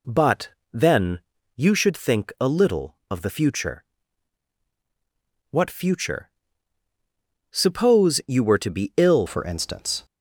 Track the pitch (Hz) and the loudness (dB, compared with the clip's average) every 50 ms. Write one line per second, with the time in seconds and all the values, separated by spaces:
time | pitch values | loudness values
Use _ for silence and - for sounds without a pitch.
0 | _ - 110 160 156 131 101 _ - - _ _ _ _ - 117 135 165 156 110 | _ -2 0 2 2 2 2 _ -4 -18 _ _ _ _ -4 2 2 4 4 4
1 | 92 87 90 85 _ _ _ _ _ _ _ - 139 196 214 - - - - - | 2 0 -4 -6 _ _ _ _ _ _ _ 0 0 2 2 2 0 -2 -2 -2
2 | - - 120 104 101 - - _ 127 131 151 175 196 165 95 73 65 69 _ _ | -2 0 0 0 -2 -6 -6 _ -2 0 2 2 2 2 0 -4 -6 -10 _ _
3 | _ _ 98 87 85 98 - - 156 143 123 - - 80 65 - _ _ _ _ | _ _ -10 -6 -6 -8 -4 0 -2 -2 -2 -2 -8 -8 -8 -10 _ _ _ _
4 | _ _ _ _ _ _ _ _ _ _ _ _ _ _ _ _ _ _ _ _ | _ _ _ _ _ _ _ _ _ _ _ _ _ _ _ _ _ _ _ _
5 | _ _ _ _ _ _ _ _ _ _ - 151 180 - - - - 185 185 - | _ _ _ _ _ _ _ _ _ _ -2 -2 -2 -2 -4 -6 -2 -2 -2 -2
6 | - - - - - _ _ _ _ _ _ _ _ _ _ _ _ _ _ _ | -4 -6 -6 -8 -10 _ _ _ _ _ _ _ _ _ _ _ _ _ _ _
7 | _ _ _ _ _ _ _ _ _ _ - - - 190 180 - 226 247 240 214 | _ _ _ _ _ _ _ _ _ _ -6 -2 -2 -2 0 2 4 4 6 6
8 | 196 175 139 - - - 127 127 117 104 104 98 - 104 80 92 104 - _ - | 4 4 0 -2 -4 -2 -2 0 4 4 2 2 2 -4 -4 -4 -6 -2 _ 2
9 | 175 180 170 131 92 - - - - - 87 82 - - - - _ - - - | 4 4 4 4 2 -2 -4 -8 -6 -6 -6 -8 -6 -8 -10 -10 _ -8 -8 -8
10 | - _ _ _ | -10 _ _ _